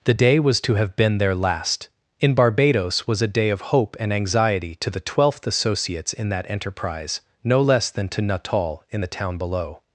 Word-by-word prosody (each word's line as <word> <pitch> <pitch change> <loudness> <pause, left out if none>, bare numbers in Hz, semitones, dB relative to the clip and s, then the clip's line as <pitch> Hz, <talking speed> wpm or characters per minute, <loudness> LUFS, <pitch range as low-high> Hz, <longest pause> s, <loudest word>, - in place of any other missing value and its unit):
The 125 - +5
day 125 +5 +5
was 135 -8 +3
to 120 - +1
have 105 -2 -1
been 110 -2 +3
their 95 -2 +1
last 90 0 -1 0.3
in 140 -2 +4
Barbados 120 -6 +3
was 115 -1 0
a 115 - +2
day 110 +1 +1
of 100 -3 -1
hope 135 -8 0
and 110 -2 -3
anxiety 100 -4 0
to - - -4
the 95 - -6
twelfth 145 +6 +1
associates 90 -6 -1
in 110 -4 -6
that 95 -2 -4
enterprise, 95 -6 -6 0.2
no 125 +3 +4
less 135 -5 +3
than 100 -2 -5
to 110 - -4
Nuttall 100 -3 -3
in 105 -2 -5
the 90 - -3
town 90 -1 -6
below. 90 -1 -6
105 Hz, 200 wpm, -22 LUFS, 95-120 Hz, 0.3 s, The